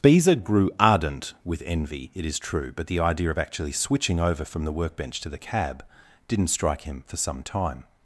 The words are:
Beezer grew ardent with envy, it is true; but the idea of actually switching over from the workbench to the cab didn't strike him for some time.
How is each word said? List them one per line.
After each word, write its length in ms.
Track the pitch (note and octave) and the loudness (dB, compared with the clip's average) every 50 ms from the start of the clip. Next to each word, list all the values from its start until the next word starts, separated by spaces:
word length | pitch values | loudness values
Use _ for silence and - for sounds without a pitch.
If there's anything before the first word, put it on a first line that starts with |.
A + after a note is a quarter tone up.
Beezer 320 | - C#3+ D3+ F3+ D#3+ F#3+ F3 | 10 8 8 8 6 6 4
grew 380 | A#2+ F2+ - G#2+ G2+ G2 F#2+ - - | 2 2 2 4 4 4 4 4 6
ardent 560 | G#2 A2 G#2+ F2 D#2 D2+ C#2+ C2+ - - - _ _ | 6 6 6 6 2 -2 -4 -6 -12 -14 -14 _ _
with 160 | E2+ E2+ D2+ - | -8 -8 -6 -4
envy, 460 | E2+ E2+ D#2+ D2+ C#2+ D2 C#2 B1+ B1+ _ | -4 -2 -2 -2 -4 -6 -10 -12 -10 _
it 100 | F#2 E2 | -6 -6
is 140 | D#2 D2 - | -4 -6 -6
true; 340 | - - - D#2+ C#2 B1+ - | -6 -4 -4 -4 -4 -4 -8
but 120 | - D#2+ | -8 -6
the 120 | - F2+ E2+ | -4 -2 0
idea 300 | E2 E2+ E2 D#2 F2 E2 | 2 0 0 0 0 -2
of 80 | D#2 | 0
actually 340 | E2 D#2 - - - D#2+ D2 | -2 -4 -4 -6 -6 -6 -6
switching 480 | C#2 - - - C#3 C#3 - - F2+ E2+ | -4 -4 -2 0 0 -2 0 0 0 2
over 240 | E2+ F2 E2+ D2+ D#2+ | 2 0 0 -2 -6
from 200 | - - E2 D#2 | -8 -6 -6 -6
the 80 | D2+ | -4
workbench 500 | D2+ E2 E2+ D#2+ - - D2+ B1+ - - | -4 -4 -4 -4 -6 -8 -10 -8 -10 -10
to 80 | - D#2 | -10 -10
the 80 | C#2+ | -12
cab 480 | C#2+ - - - A2 F2 C#2 C2 - - - _ - _ _ _ _ _ | -12 -12 -6 -4 -4 -4 -4 -6 -12 -18 -20 _ -20 _ _ _ _ _
didn't 200 | - A#2 G#2 F#2 | -4 0 0 0
strike 340 | E2 - - - D#2+ D2 - | 0 0 0 0 0 -2 -2
him 220 | - D2+ C#2 C2 - | -6 -12 -12 -12 -12
for 120 | - - | -12 -8
some 260 | - - E2 C#2+ C2+ C#2 | -6 -6 -6 -6 -8 -12
time. 400 | - - G2+ F#2 D#2 C2 B1+ - _ _ _ _ | -6 -4 -4 -4 -4 -6 -8 -16 _ _ _ _